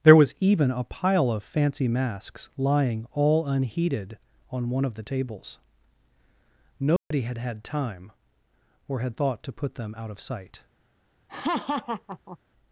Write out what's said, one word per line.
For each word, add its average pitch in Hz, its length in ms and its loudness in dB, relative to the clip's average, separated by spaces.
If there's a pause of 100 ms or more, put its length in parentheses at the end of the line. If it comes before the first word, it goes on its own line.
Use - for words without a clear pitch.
There 156 120 12
was 151 240 8
even 170 320 4
a 123 120 -2
pile 185 460 0
of 110 140 -2
fancy 147 440 0
masks 117 680 -4
lying 135 540 0
all 151 340 2
unheeded 135 720 -2 (320)
on 123 220 -4
one 131 120 0
of 123 120 -4
the 110 80 -12
tables. 127 560 -8 (1200)
Nobody 143 440 0
had 117 140 -6
had 117 280 -8
time, 101 480 -6 (760)
or 127 140 -4
had 123 180 -6
thought 135 280 -2
to 127 80 -10
put - 240 -6
them 110 200 -8
out 113 140 -8
of 98 100 -12
sight. 98 400 -10 (2000)